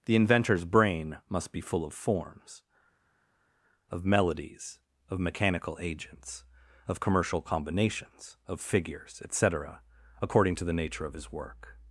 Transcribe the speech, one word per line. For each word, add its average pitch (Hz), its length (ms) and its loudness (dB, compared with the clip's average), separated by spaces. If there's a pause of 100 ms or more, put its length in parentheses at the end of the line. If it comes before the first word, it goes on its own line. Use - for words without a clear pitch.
The 113 100 4
inventor's 110 500 4
brain 85 540 4 (100)
must 90 220 -4
be 78 100 -6
full 80 240 -2
of 76 80 -12
forms, - 680 -6 (1300)
of 87 140 -6
melodies, 90 760 0 (300)
of 95 100 -6
mechanical 87 640 -2
agents, - 640 -10 (420)
of 92 140 -4
commercial 90 400 2
combinations, - 960 -4 (100)
of - 140 -6
figures, - 640 -4
et - 80 -10
cetera, 82 480 0 (400)
according 92 360 4
to 90 80 -6
the 85 100 0
nature 80 300 -4
of 73 100 -10
his - 180 -12
work. - 460 -14 (120)